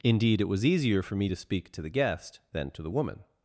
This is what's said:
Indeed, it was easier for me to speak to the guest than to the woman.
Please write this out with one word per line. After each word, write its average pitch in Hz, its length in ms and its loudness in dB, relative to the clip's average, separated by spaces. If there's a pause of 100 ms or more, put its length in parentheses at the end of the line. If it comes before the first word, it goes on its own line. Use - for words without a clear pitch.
Indeed, 113 380 4
it 98 60 2
was 98 180 0
easier 131 380 2
for - 120 -6
me 98 140 0
to 90 80 -2
speak - 360 -6
to 90 100 -10
the 78 80 -8
guest 104 520 -4 (120)
than 69 200 -4
to - 100 -14
the 80 100 -8
woman. - 360 -6 (180)